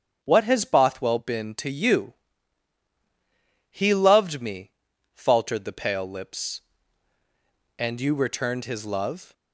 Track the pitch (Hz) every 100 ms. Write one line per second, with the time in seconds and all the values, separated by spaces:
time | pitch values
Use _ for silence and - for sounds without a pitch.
0 | _ _ - 185 220 254 185 151 131 -
1 | 120 117 - 113 107 110 139 139 226 165
2 | 104 _ _ _ _ _ _ _ _ _
3 | _ _ _ _ _ _ _ - 202 196
4 | 190 208 190 147 120 95 98 _ _ _
5 | _ _ - 120 - 113 101 - 110 98
6 | 95 95 95 - - - _ _ _ _
7 | _ _ _ _ _ _ _ - 120 120
8 | 139 147 123 - 123 123 117 113 107 101
9 | 101 180 - _ _